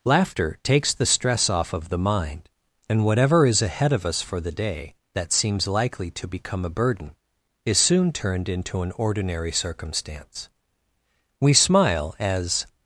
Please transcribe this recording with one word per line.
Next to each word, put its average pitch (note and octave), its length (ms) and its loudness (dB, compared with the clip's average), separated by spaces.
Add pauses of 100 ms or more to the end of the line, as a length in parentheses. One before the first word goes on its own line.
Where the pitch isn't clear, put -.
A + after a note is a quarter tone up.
Laughter C3 600 0
takes C#3+ 320 2
the - 100 -2
stress - 420 0
off F2 260 0
of E2 160 -8
the F2+ 80 -2
mind, F2 520 -2 (400)
and A2 160 2
whatever C#3 400 6
is A2+ 160 4
ahead C#3 320 0
of G2+ 100 -2
us E2+ 160 -2
for - 200 -6
the E2+ 120 -6
day F#2+ 440 -6 (180)
that F2+ 180 -6
seems G2+ 360 0
likely G2+ 420 -2
to - 180 -10
become F2+ 380 -6
a E2+ 60 -4
burden G#2 400 -2 (560)
is G#2+ 100 2
soon F3+ 340 4
turned F#2 380 -4
into F#2 320 -4
an F2+ 120 -4
ordinary F#2+ 580 -4
circumstance. - 1000 -8 (920)
We C#3+ 140 6
smile A2+ 640 4
as F#2 480 -2 (200)